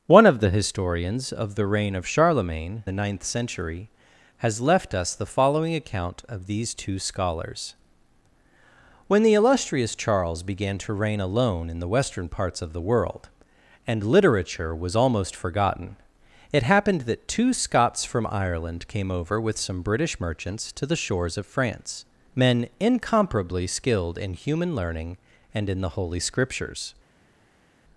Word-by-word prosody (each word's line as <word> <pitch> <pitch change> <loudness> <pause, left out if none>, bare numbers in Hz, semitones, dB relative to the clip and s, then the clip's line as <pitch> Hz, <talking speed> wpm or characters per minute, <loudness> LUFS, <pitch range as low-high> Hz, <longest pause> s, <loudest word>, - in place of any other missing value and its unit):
One 200 +7 +12
of 180 - +8
the 105 -1 +4
historians 95 +4 -1
of 105 -3 -6
the 105 -1 0
reign 105 -1 0
of 90 0 -6
Charlemagne, 110 - +2
the 95 - -6
ninth 100 -2 -4
century, 95 -6 -4 0.5
has 115 -1 -1
left 170 - +3
us 90 -1 -1
the 105 - -6
following 150 +9 +2
account 90 - -6
of 100 -6 -11
these 105 +3 -3
two 95 -1 -6
scholars: 90 -3 -4 1.3
When 205 +2 +5
the 220 -1 +7
illustrious 210 - +4
Charles 90 -7 -1
began 100 +1 -4
to 95 +4 -6
reign 105 0 -1
alone 95 -4 0
in 85 - -8
the 85 0 -6
western 110 -7 -1
parts - - -4
of 90 -3 -8
the 85 0 -7
world, 115 +6 -1 0.6
and 110 -3 -1
literature 100 - +4
was 90 +3 -4
almost 115 -7 +2
forgotten, - - -2 0.6
it 145 -1 +4
happened 200 -4 +4
that 115 -3 -5
two 250 +3 +2
Scots 120 - +3
from 120 -3 -2
Ireland 85 -5 -4
came 95 -3 -4
over 90 +4 -2
with 110 -1 -2
some 90 -3 -3
British 110 - -1
merchants 90 +4 -6
to 140 - -5
the 170 - 0
shores 85 - -2
of - - -6
France, - - -3 0.3
men 125 -2 +4
incomparably 185 - +1
skilled 95 -8 -1
in 95 -3 -6
human 160 - -2
learning 85 - -6 0.4
and 105 -2 -2
in 95 0 -3
the 95 - -3
Holy 90 0 -5
Scriptures. - - -3
105 Hz, 150 wpm, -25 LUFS, 90-125 Hz, 1.3 s, One